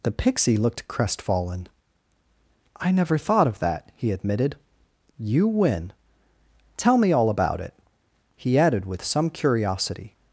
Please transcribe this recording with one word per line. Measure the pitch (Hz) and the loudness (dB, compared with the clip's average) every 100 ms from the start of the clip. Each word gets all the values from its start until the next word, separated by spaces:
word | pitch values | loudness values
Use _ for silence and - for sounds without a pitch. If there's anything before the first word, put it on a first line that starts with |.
The | 117 | -4
Pixie | - 254 254 - 107 | 0 -2 0 0 2
looked | 113 - - | 0 -4 -10
crestfallen. | - 110 - - 92 90 90 85 _ _ _ _ _ _ _ _ _ _ - | -4 -4 -4 -2 -2 -2 -8 -12 _ _ _ _ _ _ _ _ _ _ -6
"I | 180 | 0
never | 185 170 156 | 2 2 0
thought | - 220 | 2 4
of | 143 104 | 4 2
that," | 87 78 - | -4 -4 -10
he | _ 113 | _ -2
admitted. | 95 101 104 139 - _ _ _ _ _ - | -2 -2 0 -2 -4 _ _ _ _ _ -10
"You | 110 127 214 | 0 2 2
win." | 214 175 90 90 - _ _ _ _ _ _ _ - | 2 0 0 -6 -16 _ _ _ _ _ _ _ 0
"Tell | 240 254 | 2 4
me | 202 | 4
all | 143 113 | 4 2
about | 101 92 82 | 2 0 -2
it," | 87 _ _ _ _ _ _ _ | -8 _ _ _ _ _ _ _
he | 127 131 | 0 2
added | 170 110 | 2 0
with | 95 90 | -4 -8
some | - 147 160 | -4 -2 -4
curiosity. | - 147 117 104 95 - - - _ _ | -2 0 0 -2 -4 -6 -8 -12 _ _